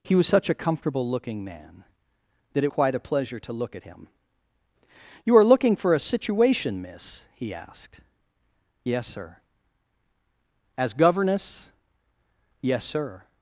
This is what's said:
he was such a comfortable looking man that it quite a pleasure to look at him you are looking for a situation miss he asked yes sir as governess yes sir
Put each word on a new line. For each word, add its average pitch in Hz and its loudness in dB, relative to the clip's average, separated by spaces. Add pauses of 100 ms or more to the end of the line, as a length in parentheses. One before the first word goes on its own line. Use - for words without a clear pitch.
he 185 0
was 180 4
such - 2
a 160 0
comfortable 135 -4
looking 117 -8
man 85 -18 (680)
that 139 0
it 143 0
quite 135 0
a 123 -4
pleasure 131 -6
to - -12
look 117 -8
at 95 -16
him 87 -20 (1160)
you 233 6
are 208 10
looking 240 6
for 175 2
a 143 0
situation 208 0
miss - -14
he 110 -8
asked - -16 (840)
yes 120 -4
sir 87 -16 (1400)
as 127 -2
governess 185 0 (920)
yes 127 -2
sir 120 -8 (160)